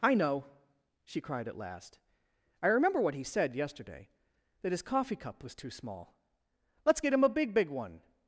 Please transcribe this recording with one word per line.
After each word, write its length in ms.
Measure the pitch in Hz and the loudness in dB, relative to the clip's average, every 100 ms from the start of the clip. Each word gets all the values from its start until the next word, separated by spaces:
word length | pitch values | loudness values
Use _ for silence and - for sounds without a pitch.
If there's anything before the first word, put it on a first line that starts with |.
"I 120 | 262 | 4
know," 300 | 240 151 139 135 - _ _ _ _ | 4 2 0 -6 -20 _ _ _ _
she 180 | - 156 | -8 -8
cried 260 | - 131 113 | -4 -6 -6
at 120 | - | -8
last, 400 | 95 87 - _ _ _ _ _ _ _ | -10 -10 -16 _ _ _ _ _ _ _
"I 80 | 175 | 2
remember 300 | 226 349 - | 4 4 4
what 140 | 175 | 0
he 100 | 139 | 0
said 320 | 131 208 147 | -4 0 0
yesterday 540 | 120 143 - 104 71 98 _ _ _ _ _ | 0 -4 -6 -14 -16 -18 _ _ _ _ _
that 80 | 180 | -4
his 100 | 180 | -4
coffee 340 | - 269 262 | 0 -2 -2
cup 280 | 214 131 - | -6 -8 -12
was 100 | 127 | -16
too 160 | - 127 | -12 -14
small. 480 | - 120 95 85 _ _ _ _ _ _ _ | -10 -10 -12 -14 _ _ _ _ _ _ _
Let's 160 | - 320 | 2 4
get 140 | 285 | 2
him 120 | 269 | 4
a 140 | 269 262 | 4 4
big 140 | 277 | 2
big 160 | 208 165 | 2 2
one." 340 | 135 101 82 _ _ | -4 -8 -14 _ _